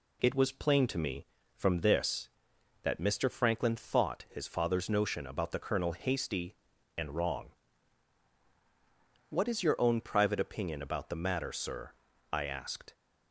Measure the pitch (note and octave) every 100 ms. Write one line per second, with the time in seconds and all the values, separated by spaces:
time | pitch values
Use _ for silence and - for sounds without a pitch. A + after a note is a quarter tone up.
0 | _ _ B2 C3 C3+ - - C#3+ B2+ F2
1 | D2+ C2 - _ _ _ G2 F2 G#2 E2
2 | - - - _ _ _ _ _ - -
3 | F#2+ - B2+ - A#2 A2+ A#2 A2+ - B2+
4 | F2 A#1 - - - - E2+ F#2 F2+ G#2
5 | G#2 - C2+ D2+ E2+ - - G2+ F2 F2
6 | - C3 - F#2+ F2 _ _ _ _ -
7 | D2+ D#2+ E2+ C#2+ - _ _ _ _ _
8 | _ _ _ _ _ _ _ _ _ _
9 | _ _ _ D3 A3 A3+ E3 - A#2+ A#2
10 | - G#2 G2+ G2 F#2+ - F2+ D2+ C#2+ D2+
11 | - E2 F2+ F2 C#2 - - B1 A#1 _
12 | _ _ _ D2+ C#2+ C2+ B1+ - - _
13 | _ _ _